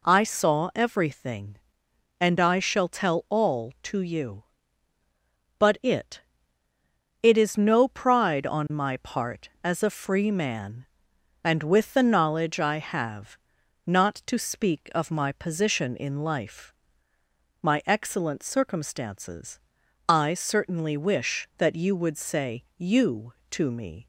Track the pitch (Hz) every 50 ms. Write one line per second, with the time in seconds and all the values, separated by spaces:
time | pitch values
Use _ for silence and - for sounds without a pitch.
0 | _ 170 180 196 220 - - - - 165 147 151 170 - _ - 233 233 - 208
1 | 170 147 - _ _ 131 117 101 101 101 101 - _ _ _ _ _ _ _ _
2 | _ _ _ _ 175 175 175 170 180 170 180 190 185 - - 214 180 170 - -
3 | - 185 165 170 - _ 208 220 220 185 135 120 113 117 - _ - - - 196
4 | 185 175 165 160 139 113 98 98 _ _ _ _ _ _ _ _ _ _ _ _
5 | _ _ _ _ _ _ _ _ _ _ _ _ 214 208 208 - - 254 190 127
6 | - _ - - _ _ _ _ _ _ _ _ _ _ _ _ _ _ _ _
7 | _ _ _ _ - 226 220 226 220 202 - 214 202 214 220 233 254 262 _ -
8 | - 254 247 240 220 180 151 139 139 135 - 151 147 147 151 147 139 135 127 -
9 | - - - 135 117 120 110 - - - _ _ - 175 180 - - 208 - -
10 | - - 190 196 202 214 208 185 156 131 117 110 101 98 110 123 127 _ _ _
11 | _ _ _ _ _ _ _ _ - 165 160 156 151 151 185 214 214 - - 269
12 | 254 240 220 180 160 156 151 160 165 160 - - 160 147 151 156 - - - 151
13 | 120 113 107 104 110 - - _ _ _ _ _ _ _ _ _ _ 175 175 185
14 | 185 208 - - _ - 254 226 - - - - 226 190 156 - _ - - 165
15 | 160 - 160 156 143 139 139 _ - 175 156 160 208 214 - - 165 123 120 -
16 | - 143 139 143 151 160 156 135 101 104 - - - - _ _ _ _ _ _
17 | _ _ _ _ _ _ _ _ _ _ _ _ - 160 147 147 - - 202 214
18 | - - - 202 170 156 143 - - - - - - - - 165 143 - - -
19 | 127 107 98 - - - 87 82 - - - _ _ _ _ _ _ _ _ _
20 | _ - 170 156 147 151 175 - - - - 214 - - 180 165 160 156 151 147
21 | 147 196 202 131 - - - - - _ _ - 180 156 - 165 170 190 202 175
22 | 170 165 147 - - - - 151 139 123 113 120 _ _ _ _ 175 180 220 262
23 | 254 170 117 107 107 120 _ _ _ _ - - 165 131 117 117 113 87 78 95
24 | 120